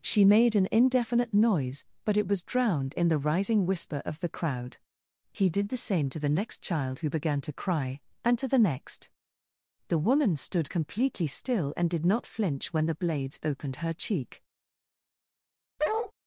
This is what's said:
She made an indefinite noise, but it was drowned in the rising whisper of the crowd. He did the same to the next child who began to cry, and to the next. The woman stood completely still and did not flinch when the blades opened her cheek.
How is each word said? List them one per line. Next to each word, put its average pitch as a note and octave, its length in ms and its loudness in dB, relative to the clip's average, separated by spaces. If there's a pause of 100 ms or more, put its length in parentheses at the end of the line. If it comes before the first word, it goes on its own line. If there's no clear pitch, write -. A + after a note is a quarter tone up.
She - 240 2
made A3 300 6
an F#3+ 160 4
indefinite A#3+ 640 2
noise, F3 520 2 (200)
but G#3 120 2
it G#3 100 0
was G3 160 -2
drowned E3+ 520 -2
in F3 140 2
the D#3 100 2
rising F3+ 480 0
whisper E3 360 -4
of D#3+ 160 -6
the E3+ 100 -4
crowd. B2+ 480 -4 (540)
He F#3+ 180 0
did G3+ 200 -2
the C4 80 -4
same D#3 320 0
to D3+ 100 -6
the C#3+ 100 0
next E3 340 -2
child C3+ 360 -2
who D#3 100 -2
began C#3+ 320 -2
to D3 120 -8
cry, C#3 480 -4 (240)
and A#3+ 140 2
to C4+ 80 -4
the B3+ 120 2
next. - 520 -2 (800)
The D#3+ 100 2
woman A3+ 360 2
stood - 360 -2
completely F3+ 580 -2
still F3 480 -2
and F3 140 0
did D#3+ 160 -2
not G3+ 220 2
flinch D#3 460 -2
when D#3 120 2
the D#3+ 100 0
blades D3 480 -2
opened C#3 340 -4
her E3 160 -4
cheek. - 480 -4 (1900)